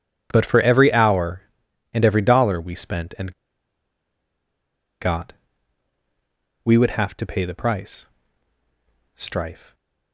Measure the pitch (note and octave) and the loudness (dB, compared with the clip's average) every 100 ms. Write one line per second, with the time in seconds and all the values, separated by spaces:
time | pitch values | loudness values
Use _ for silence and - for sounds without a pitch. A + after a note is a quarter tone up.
0 | _ _ _ A#2 - A#2 A#2+ B2+ C3+ A#2 | _ _ _ -2 2 2 4 4 4 4
1 | A2 F#2+ E2+ F#2 _ _ _ _ _ A#2+ | 2 2 -2 -8 _ _ _ _ _ 0
2 | A2 G#2 G#2 B2 A#2 F2 E2+ E2+ - F2 | 2 2 2 4 2 -2 -6 -12 -8 -8
3 | E2+ - F#2+ - _ _ _ _ _ _ | -8 -10 -10 -10 _ _ _ _ _ _
4 | _ _ _ _ _ _ _ _ _ _ | _ _ _ _ _ _ _ _ _ _
5 | F#2 E2+ - _ _ _ _ _ _ _ | -4 -4 -8 _ _ _ _ _ _ _
6 | _ _ _ _ _ _ A#2 A#2 A#2+ - | _ _ _ _ _ _ 2 4 2 -2
7 | G2 - G#2+ - F2+ E2+ A#2+ G2+ - - | -6 -6 -8 -6 -6 -4 -4 -4 -8 -20
8 | _ _ _ _ _ _ _ _ _ _ | _ _ _ _ _ _ _ _ _ _
9 | _ _ - F#2 E2 E2+ - _ _ _ | _ _ -10 -8 -8 -14 -20 _ _ _
10 | _ | _